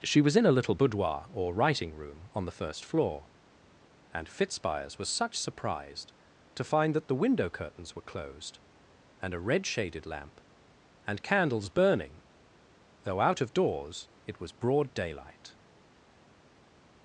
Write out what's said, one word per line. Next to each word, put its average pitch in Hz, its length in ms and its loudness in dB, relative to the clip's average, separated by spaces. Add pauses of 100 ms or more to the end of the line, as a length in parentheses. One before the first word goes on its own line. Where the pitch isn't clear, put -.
She 147 180 6
was 143 140 4
in 220 120 8
a 165 40 8
little 123 240 4
boudoir 95 600 2
or 90 200 -2
writing 101 400 2
room 76 400 -12
on 98 120 -4
the 87 80 -6
first 78 320 -8
floor, 98 420 -2 (880)
and 82 140 -6
Fitzpiers 73 720 -4
was 98 120 -6
such - 300 -4
surprised 73 760 -6 (420)
to - 80 -4
find 156 320 2
that 151 120 0
the 135 140 2
window 180 280 2
curtains - 460 -10
were 82 60 -10
closed - 580 -12 (640)
and 92 120 -4
a 87 60 -4
red 139 260 0
shaded 85 400 -4
lamp 73 340 -10 (680)
and 104 180 -4
candles 127 460 2
burning, 101 520 2 (800)
though 95 160 -2
out 160 220 2
of 117 120 -2
doors 87 540 0 (180)
it - 140 -10
was 85 140 -10
broad 135 400 2
daylight. 76 640 -6 (1500)